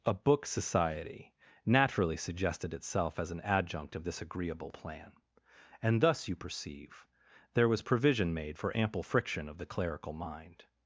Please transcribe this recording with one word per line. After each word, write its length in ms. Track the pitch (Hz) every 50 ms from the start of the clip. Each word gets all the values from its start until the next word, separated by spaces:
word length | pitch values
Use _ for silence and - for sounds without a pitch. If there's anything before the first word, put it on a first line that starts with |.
| _
A 120 | 120 104
Book 320 | 92 _ 139 147 143 -
Society 880 | - - 110 98 - - 92 85 80 78 82 80 - - - - - _ _ _ - - _ _
naturally 500 | 110 117 135 139 127 - - 95 82 80
suggested 560 | 82 - - 85 90 95 87 82 - - 85
itself 460 | 80 69 - - - 98 85 82 - -
as 120 | 85 87
an 120 | 87 85
adjunct 520 | - 104 98 95 90 85 - 80 76 73 -
of 100 | 80 82
this 180 | 87 - -
agreeable 480 | - 80 - 92 90 85 80 80 87 -
plan; 420 | - - - 82 80 76 82 - - _ _ _ _ _ _ _ _ - - - - -
and 180 | - 113 113 113
thus, 260 | 139 165 151 - -
you 80 | - 90
perceive, 720 | - - 73 - - - 78 73 71 76 - - - - _ _ _ _ _ - - _ _
there 160 | _ 120 120 117
was 140 | 113 104
provision 500 | - - 127 117 127 147 127 113 95 85
made 240 | 82 78 76 76 78
for 220 | - - 98 -
ample 260 | 113 110 110 - 92
friction 480 | 82 - - 123 - - - 85 76 76
of 80 | 73
the 80 | 85 90
clerical 480 | - - - 90 85 78 76 - -
mind. 540 | 78 80 87 82 76 78 80 87 87 - - _ _ _ _